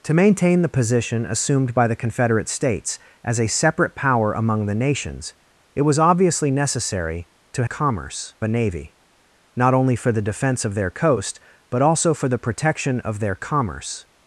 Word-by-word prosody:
To 155 - 0
maintain 180 -2 +5
the 165 - +1
position 115 -2 0
assumed 130 +2 0
by 120 -2 +5
the 115 - -2
Confederate 115 -1 0
States - - -2 0.3
as 120 0 -2
a 115 - +1
separate 160 +9 +2
power 115 -6 +2
among 110 -2 -1
the 100 - -3
nations, 110 - -3 0.4
it 140 - +1
was 150 0 +3
obviously 170 -2 +4
necessary 100 -12 -2 0.3
to - - -1
commerce - - -4
a 110 - -1
navy, 110 -7 -3 0.6
not 125 +1 +4
only 130 -1 +3
for 120 +2 0
the 110 0 -1
defense 120 +5 -2
of 105 -3 -3
their 100 -4 -2
coast, - - 0 0.3
but 125 +2 0
also 160 +1 +4
for 140 - -2
the 125 -1 0
protection 130 +1 -1
of 110 -1 -6
their 105 -4 -2
commerce. - - -4
120 Hz, 170 wpm, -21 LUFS, 110-145 Hz, 0.6 s, maintain